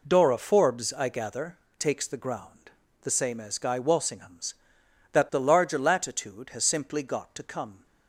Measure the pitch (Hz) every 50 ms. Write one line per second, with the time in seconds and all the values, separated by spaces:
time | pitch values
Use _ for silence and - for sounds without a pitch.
0 | _ 143 180 180 175 139 120 113 - - 208 208 180 135 117 120 117 - 131 143
1 | 139 127 - 123 110 104 - 123 151 175 - _ _ _ _ _ - 156 139 -
2 | - - - 123 - 131 120 101 - - _ _ _ - _ _ _ _ _ _
3 | _ - - - 143 123 120 113 110 104 - - - 127 123 127 123 147 170 151
4 | - - 117 95 - - - - - - - _ _ _ _ _ _ _ _ _
5 | _ _ - 151 143 - - 139 127 139 160 180 175 - - 139 131 156 180 180
6 | - 139 - - - 107 95 104 131 - - 117 - - - 156 139 _ - 151
7 | 139 120 135 110 - _ _ - - - - 170 135 107 98 98 _ _ _ _
8 | _